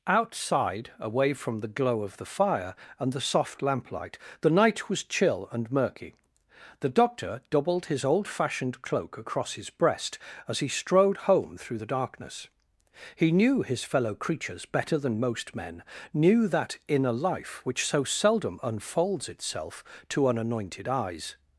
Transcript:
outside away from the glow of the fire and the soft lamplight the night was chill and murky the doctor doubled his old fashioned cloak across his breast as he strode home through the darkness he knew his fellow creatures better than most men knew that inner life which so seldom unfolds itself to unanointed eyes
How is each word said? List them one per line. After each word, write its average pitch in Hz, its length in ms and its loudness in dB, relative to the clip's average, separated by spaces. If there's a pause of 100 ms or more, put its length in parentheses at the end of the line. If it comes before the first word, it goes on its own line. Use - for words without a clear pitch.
outside 135 800 0 (100)
away 131 360 2
from 117 240 -4
the 107 80 -6
glow 117 340 0
of 101 160 -8
the - 80 -10
fire 120 500 0 (220)
and 131 160 -2
the 135 80 -4
soft - 400 0
lamplight 110 560 -4 (240)
the 160 80 6
night 208 400 4
was 190 140 -2
chill 101 480 0
and 117 200 -4
murky 127 440 0 (640)
the 139 100 -2
doctor 135 640 2
doubled 175 340 2
his 139 180 -2
old 175 240 2
fashioned - 540 -2
cloak - 380 -4
across - 340 -4
his - 160 -12
breast - 480 0 (300)
as - 100 -4
he 147 100 -2
strode 196 600 2
home 175 280 4
through - 220 -8
the 107 180 -6
darkness - 540 -6 (680)
he 165 140 4
knew 214 320 6
his 123 220 -2
fellow 117 320 0
creatures - 480 -6
better - 340 0
than 123 220 0
most 123 340 -2
men 85 300 -10 (300)
knew 202 340 6
that 156 300 0 (100)
inner 135 240 2
life 139 540 -4
which - 200 -2
so 143 200 2
seldom 180 580 0
unfolds 151 640 -2
itself - 560 -10 (240)
to 139 200 2
unanointed 113 600 -2
eyes 98 480 -4 (220)